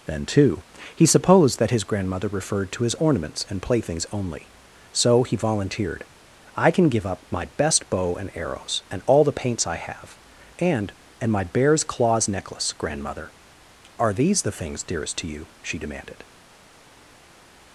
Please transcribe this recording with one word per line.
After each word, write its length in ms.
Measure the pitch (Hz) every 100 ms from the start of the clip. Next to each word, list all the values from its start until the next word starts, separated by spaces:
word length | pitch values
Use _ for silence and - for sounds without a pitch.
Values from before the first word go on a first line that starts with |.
Then, 200 | - 76
too, 380 | 71 143 139 78 - - -
he 100 | -
supposed 540 | 165 - - 190 139 -
that 120 | 110
his 120 | 120
grandmother 440 | - 104 92 92 104
referred 440 | 98 - 101 95
to 100 | -
his 120 | 120
ornaments 500 | - 160 120 76 - -
and 120 | 95
playthings 440 | - 120 - 82 -
only. 380 | 107 92 71 - - - - -
So 320 | - 120 120
he 120 | 123
volunteered: 720 | 113 110 107 95 - 92 - - - - - -
"I 160 | - 143
can 200 | 170 165
give 160 | 117
up 200 | 92 90 -
my 160 | 92 82 -
best 340 | 147 - -
bow 260 | 98 90 87
and 140 | 98
arrows, 480 | - 76 64 - - -
and 120 | 95 -
all 180 | 139
the 80 | 147
paints 340 | - 123 117 92
I 100 | 82
have, 400 | - - - - - - - -
and 340 | 180 131 98 - - -
and 140 | 117
my 120 | 104
bear's 380 | 90 123 139 156
claws 460 | - - 117 113 110
necklace, 460 | 98 - - -
grandmother!" 580 | - 85 73 73 73 78 - - - - - - -
"Are 140 | 113
these 300 | 98 160 208
the 100 | -
things 300 | - 85 73
dearest 340 | - 85 64 -
to 80 | 82
you?" 220 | 73 80 -
she 160 | - 85
demanded. 460 | 78 69 - - - - - - - - - - - - - - - - -